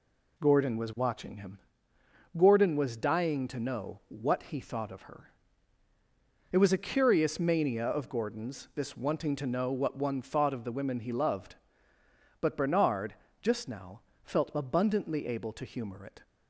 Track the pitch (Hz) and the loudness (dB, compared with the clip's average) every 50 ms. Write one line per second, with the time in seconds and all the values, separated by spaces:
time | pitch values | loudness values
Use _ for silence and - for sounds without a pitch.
0 | _ _ _ _ _ _ _ _ 151 147 143 143 135 131 113 113 113 110 110 117 | _ _ _ _ _ _ _ _ 4 6 6 6 4 2 -2 -2 -4 -4 -2 -2
1 | 127 123 113 - - - 101 101 98 92 104 95 _ _ _ _ _ _ _ _ | -2 -2 -2 -4 -10 -12 -12 -12 -12 -12 -14 -16 _ _ _ _ _ _ _ _
2 | _ _ _ - - _ - 165 180 196 202 196 202 180 151 143 143 127 117 113 | _ _ _ -20 -20 _ 0 6 8 8 8 8 6 4 4 0 0 -2 -2 -2
3 | 110 143 156 180 175 165 151 139 131 123 - 123 113 131 131 110 95 95 92 101 | 0 0 2 2 0 0 0 -2 -4 -4 -4 -4 -4 -4 -4 -4 -6 -8 -10 -12
4 | _ _ - 104 107 135 180 - - - 156 135 - - - 113 110 101 101 92 | _ _ -16 -4 0 0 0 0 -2 -10 -10 -10 -8 -6 -6 -6 -6 -8 -10 -16
5 | - - - - - - _ _ _ _ _ _ _ _ _ _ _ _ _ _ | -16 -20 -20 -20 -20 -20 _ _ _ _ _ _ _ _ _ _ _ _ _ _
6 | _ _ _ _ _ _ _ _ _ _ - 185 196 180 190 185 - - - 269 | _ _ _ _ _ _ _ _ _ _ 4 4 6 6 4 0 -2 -2 2 4
7 | 269 254 208 165 156 151 - - 170 170 170 165 151 139 117 113 117 123 - 143 | 6 6 6 6 4 2 0 0 0 2 2 2 2 0 0 0 -2 -2 -2 -2
8 | 127 - - 120 110 104 101 107 110 123 139 - - _ _ 143 135 - - 123 | -4 -2 -4 -2 -2 -2 -6 -8 -8 -8 -10 -12 -16 _ _ -6 -6 -6 -8 -4
9 | 120 143 156 156 - 151 143 135 143 127 123 127 127 127 135 127 135 131 - 135 | -4 -4 -2 -2 -2 -4 -2 -2 -2 -4 -2 -2 -2 -2 -2 -2 -2 -2 -2 -2
10 | 139 139 139 131 120 - - 151 147 143 135 123 113 123 117 135 139 135 127 120 | -2 -2 -2 -4 -6 -2 0 2 2 2 0 -2 -6 -6 -4 -2 -2 -2 -2 -2
11 | 107 123 117 120 147 151 107 95 - - - _ _ _ _ _ _ _ _ _ | -4 -4 -2 0 0 0 0 -2 -6 -14 -20 _ _ _ _ _ _ _ _ _
12 | _ _ _ _ _ _ _ _ - 156 - - 139 135 160 196 196 135 107 95 | _ _ _ _ _ _ _ _ -4 -2 0 0 0 2 4 4 4 4 2 0
13 | 101 110 - _ _ _ _ _ - 214 240 233 - - 113 92 92 90 98 117 | -4 -6 -8 _ _ _ _ _ 0 0 0 0 -4 -10 -10 -10 -10 -14 -16 -18
14 | _ _ _ _ _ - - 170 143 - - 147 139 127 120 170 208 214 202 202 | _ _ _ _ _ -2 0 0 0 0 -2 -6 -4 0 0 2 2 2 0 0
15 | - - 160 147 - - 120 110 101 110 107 - - - - 131 113 101 92 95 | -2 -2 -4 -4 -2 -4 -4 -4 -6 -8 -8 -8 -12 -10 -8 -8 -8 -8 -10 -12
16 | 98 107 _ - - _ _ _ _ | -16 -18 _ -20 -20 _ _ _ _